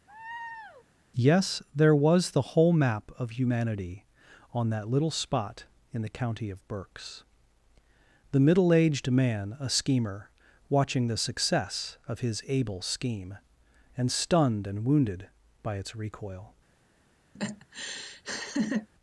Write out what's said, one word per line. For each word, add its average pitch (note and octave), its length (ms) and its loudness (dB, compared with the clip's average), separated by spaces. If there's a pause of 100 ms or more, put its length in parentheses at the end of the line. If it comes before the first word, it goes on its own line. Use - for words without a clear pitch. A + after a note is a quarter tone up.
(1160)
Yes, D3+ 460 2 (100)
there D#3 220 6
was D#3+ 360 4
the D3 100 2
whole E3 320 4
map B2+ 440 2
of A#2+ 140 -6
humanity A2+ 720 -2 (500)
on A#2 180 0
that G#2+ 180 -4
little C#3+ 220 2
spot A2+ 520 -4 (300)
in A#2 80 -4
the A2 80 -4
county A2+ 420 -4
of F#2+ 160 -14
Berks. - 560 -12 (1080)
The C#3 80 6
middle F3 320 6
aged D#3+ 360 4
man, A#2 520 2
a B2+ 80 -6
schemer, A2 600 -2 (400)
watching C#3 380 2
the A2+ 100 -2
success - 840 -4 (100)
of A#2 100 -6
his A2+ 300 -4
able A2+ 320 -2
scheme, G2+ 560 -6 (600)
and B2 140 2
stunned A#2+ 560 2
and G2+ 180 -4
wounded A2+ 420 2 (360)
by G#2 140 -4
its G2 180 -10
recoil. G#2 600 -10 (2500)